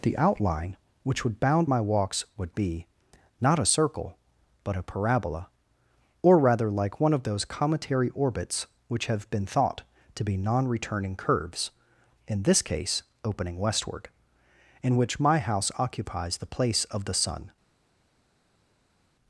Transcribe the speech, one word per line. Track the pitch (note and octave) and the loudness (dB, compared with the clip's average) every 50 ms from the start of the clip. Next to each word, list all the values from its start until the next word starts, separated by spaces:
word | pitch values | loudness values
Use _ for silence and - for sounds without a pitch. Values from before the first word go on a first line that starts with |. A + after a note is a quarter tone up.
The | - A#2 - | 0 0 0
outline | - C3+ G3 G3+ - G#2+ F2+ D#2+ D#2 E2+ F#2+ G2 _ _ _ _ _ _ | 2 2 2 2 2 0 0 0 -2 -4 -8 -8 _ _ _ _ _ _
which | C3+ B2+ - - | -4 -2 0 -2
would | B2 G#2 - | -2 -2 0
bound | - C3 D3+ E3 E3+ | 2 2 2 2 2
my | C#3+ C3 A#2+ | 2 2 0
walks | G#2+ G2+ G#2+ G#2 G2 F#2+ - - - _ _ | 2 2 2 2 0 0 -2 -8 -8 _ _
would | - F#2 E2+ _ | -8 -8 -6 _
be, | G#2+ G#2 F2+ E2 E2+ - _ _ _ _ _ - - _ _ _ _ | -2 -2 -2 -2 -6 -8 _ _ _ _ _ -20 -20 _ _ _ _
not | A#2 C3+ E3 E3 | 2 2 4 4
a | A#2 | 2
circle, | - - - D#3 D3 - - - F#2+ - _ _ _ _ _ _ _ _ _ _ | 2 2 2 2 0 0 -6 -10 -10 -12 _ _ _ _ _ _ _ _ _ _
but | G#2 F#2+ | -4 -4
a | F#2 F2 | -4 -4
parabola, | - - G2 G2+ A2 B2+ A#2+ F#2+ E2+ D#2 D#2+ G2+ - _ _ _ _ _ _ _ _ _ _ _ _ _ _ - | -6 -4 -2 2 2 2 2 0 -2 -6 -6 -8 -12 _ _ _ _ _ _ _ _ _ _ _ _ _ _ 6
or | F3 F#3 E3 | 8 8 8
rather | C3+ B2 A#2 A2+ A#2 G#2+ | 8 6 6 4 2 0
like | G2+ G2+ G2+ G2+ - - | 2 0 0 -2 0 0
one | D3+ D#3 D#3 | 2 2 2
of | C3+ B2 | 2 0
those | A2 G#2 G2+ - | -2 -4 -4 -4
cometary | _ - - D3 D3 D#3+ D3+ - - C#3 B2+ B2+ A#2+ | _ -4 -2 0 0 0 -2 -2 0 0 2 2 0
orbits | - - C#3 C3 G#2 F#2 F2+ - - - - _ _ _ _ _ | 0 0 -2 0 0 -2 -6 -4 -6 -8 -8 _ _ _ _ _
which | A#2+ A2 - | -4 -4 -2
have | - A#2 G#2 - _ | -2 -2 -4 -2 _
been | - G#2 G2 | -4 -4 -4
thought | F#2+ - C#3+ B2+ G2 - - - _ _ _ _ - - | 0 0 0 0 0 -2 -8 -16 _ _ _ _ -20 -6
to | - A2 | -4 -2
be | G#2 G2 | 0 0
non | F#2+ F#2+ G#2+ A#2 B2+ C3+ | 0 0 0 2 2 2
returning | B2+ A#2+ A2 - - G#2+ G2+ G2 F#2+ F#2+ | 0 -2 -2 -4 -4 -4 -4 -2 -4 -6
curves, | - - - C3+ F#2+ E2 E2+ - - - - _ _ _ _ _ _ _ _ _ _ _ | -4 0 0 2 2 0 -6 -8 -8 -8 -8 _ _ _ _ _ _ _ _ _ _ _
in | - G#2 G2+ G2 | -4 -4 0 2
this | D#3+ F#3+ - | 4 2 2
case | - - E2 D#2 F#2+ - - - - _ _ _ - | 2 -2 -6 -4 -4 -4 -6 -6 -8 _ _ _ -6
opening | A2 G2+ - F2+ F2 F2 | -6 -4 -4 -6 -6 -4
westward, | F2 G2 A2 G#2 - - - - D2 - - _ _ _ _ _ _ _ _ _ _ _ _ _ - - | -2 -2 0 0 -2 -4 -6 -10 -10 -14 -18 _ _ _ _ _ _ _ _ _ _ _ _ _ -4 0
in | B2+ B2 | 2 2
which | B2 B2 A#2 - - | 2 2 0 0 0
my | D3 D3 D#3+ D#3 | 2 4 4 4
house | G#2 A#2+ G#2+ G2 G2 - - - | 2 0 -2 0 -2 -4 -2 -2
occupies | B2+ B2+ - - G#2+ - - F2 E2+ F2 - | -4 -4 -4 -8 -8 -6 -6 -6 -4 -6 -6
the | - - | -8 -8
place | - - - B2+ A#2+ G#2 - - | -10 -2 0 0 0 0 -2 -4
of | - - G#2 G2+ | -2 -4 -6 -4
the | - F#2 | -2 -2
sun. | - - F#2+ D#2 D#2 D#2 G2 _ _ _ _ _ _ _ _ _ _ _ _ _ _ _ _ _ _ _ _ _ _ _ _ _ _ _ _ _ _ _ _ _ _ _ | -2 -2 -2 -4 -8 -12 -16 _ _ _ _ _ _ _ _ _ _ _ _ _ _ _ _ _ _ _ _ _ _ _ _ _ _ _ _ _ _ _ _ _ _ _